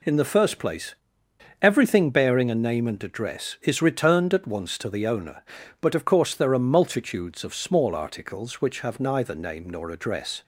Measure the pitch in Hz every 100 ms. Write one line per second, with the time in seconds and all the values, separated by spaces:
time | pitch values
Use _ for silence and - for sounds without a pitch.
0 | - 147 135 202 202 - 101 82 - -
1 | _ _ _ _ - _ 202 208 254 208
2 | 156 131 131 127 123 113 117 120 117 101
3 | 98 - 104 - - - - 135 165 -
4 | 156 175 175 190 120 104 87 - 107 104
5 | 107 113 80 67 _ - - _ 165 160
6 | - 180 156 - 139 131 127 160 170 -
7 | - 101 87 - - - - 180 120 80
8 | 78 - - 98 120 - 131 - 123 -
9 | 131 135 120 80 85 80 87 87 82 85
10 | - 90 - -